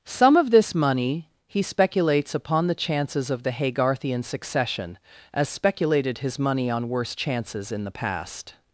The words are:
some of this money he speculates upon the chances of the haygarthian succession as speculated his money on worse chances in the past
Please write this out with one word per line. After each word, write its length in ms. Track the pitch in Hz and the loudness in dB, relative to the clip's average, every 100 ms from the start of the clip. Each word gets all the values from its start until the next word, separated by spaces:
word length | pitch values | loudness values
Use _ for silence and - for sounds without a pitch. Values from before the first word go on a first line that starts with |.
some 320 | - - 254 320 | -14 4 8 8
of 140 | 277 | 8
this 220 | 226 214 | 6 6
money 540 | 175 143 131 123 156 160 _ _ | 2 2 2 0 -4 -8 _ _
he 140 | 202 | -4
speculates 720 | 185 - 190 190 160 147 143 | -2 2 2 4 2 2 0
upon 340 | 147 - 160 175 | -6 0 0 0
the 80 | |
chances 540 | 165 - 147 143 147 127 | -2 -2 -2 -2 -4 -4
of 140 | 127 | -4
the 80 | 127 | -4
haygarthian 720 | 120 139 127 131 131 135 123 | -2 -2 0 0 0 -4 -4
succession 720 | 120 135 - 143 120 - 87 90 _ - - | -4 -8 -4 -2 -2 -4 -8 -12 _ -20 -8
as 180 | - 147 | -4 -4
speculated 720 | - 196 - 160 147 131 120 | 0 -2 0 0 2 0 -4
his 200 | 135 131 | -6 -2
money 300 | 139 131 123 | -2 0 -2
on 220 | 117 120 | -2 -2
worse 240 | 123 117 | -4 -4
chances 580 | - - 120 113 107 101 | -6 -4 -4 -4 -8 -6
in 120 | 104 | -6
the 60 | 101 | -6
past 640 | - 113 87 78 - - - _ | -6 -4 -4 -8 -14 -16 -20 _